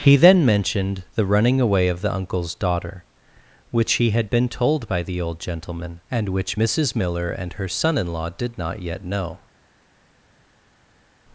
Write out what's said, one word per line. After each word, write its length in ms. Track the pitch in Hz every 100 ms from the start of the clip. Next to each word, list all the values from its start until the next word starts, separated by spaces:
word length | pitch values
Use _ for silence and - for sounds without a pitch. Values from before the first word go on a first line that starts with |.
He 120 | 143
then 320 | 139 170 190 135
mentioned 560 | 104 98 101 95 95 -
the 140 | - 95
running 340 | 101 117 135
away 260 | 120 95 90
of 140 | 87
the 100 | 101
uncle's 440 | 95 92 92 85
daughter, 480 | - 95 87 85 87 - _ _ - _ _ _
which 240 | 117 110
he 160 | - 120
had 220 | 110 110
been 180 | 120 123
told 380 | - 123 156 117
by 160 | 90
the 180 | 85 87
old 180 | 85 82
gentleman, 600 | - 85 - 85 85 85 _
and 200 | 123 107
which 280 | 95 -
Missus 400 | - 113 - 147
Miller 340 | 113 90 87 87
and 220 | 98 92
her 140 | - 95
son 300 | - 160 147
in 100 | 87
law 220 | 82 85
did 280 | 85 123 -
not 240 | 85 -
yet 220 | 87 82
know. 380 | 90 101 85 80 _ _ _ _ _ _ _ _ _ _ _ _ _ _ _ _ _ _ _